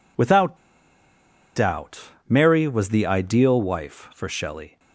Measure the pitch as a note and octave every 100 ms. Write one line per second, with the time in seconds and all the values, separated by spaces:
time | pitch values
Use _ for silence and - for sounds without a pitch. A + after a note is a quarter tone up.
0 | _ - B2 G3 F3+ - _ _ _ _
1 | _ _ _ _ _ - G2+ D#2 - -
2 | - _ _ B2 D#3+ D#3+ D#3 A2+ F#2+ A2
3 | F2+ F#2+ F#2 A2+ C3 B2 G2 F2 D2 -
4 | - _ F#2+ - D#2+ D2+ D#2 _ _